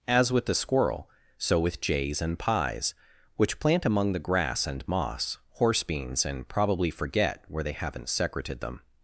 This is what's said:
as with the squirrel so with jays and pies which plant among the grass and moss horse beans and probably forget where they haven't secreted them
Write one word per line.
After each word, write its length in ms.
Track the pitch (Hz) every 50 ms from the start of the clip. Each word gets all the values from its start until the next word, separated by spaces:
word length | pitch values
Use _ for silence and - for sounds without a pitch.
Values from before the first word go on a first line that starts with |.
| _
as 240 | - 123 127 127 120
with 140 | 127 123 -
the 100 | - 92
squirrel 540 | - - - 131 131 117 69 53 - - _ _ _ _ _ _
so 220 | _ - - 95 82
with 220 | 82 87 - -
jays 400 | - - 78 71 69 69 73 -
and 160 | 85 82 85
pies 560 | - - - 113 98 73 62 55 57 - - - _ _ _ - _ _ _ _
which 240 | - 110 - - -
plant 260 | - 151 165 180 -
among 280 | 123 107 104 101 101 95
the 60 | 87
grass 480 | 76 87 90 92 80 65 62 - -
and 200 | 78 69 67 -
moss 500 | - 90 92 71 57 57 - - - - - _ _ _
horse 300 | - 120 113 113 - -
beans 420 | - 80 71 65 64 64 - -
and 220 | 73 69 64 62
probably 420 | _ - 104 104 101 98 85 90 82
forget 540 | - - 78 69 - 107 101 73 - - -
where 160 | - 78 78 76
they 80 | 73
haven't 380 | 73 - - 76 - 62 60 -
secreted 520 | - - 90 85 - 71 65 - 67 60
them 220 | - 58 65 65 _ _ _ _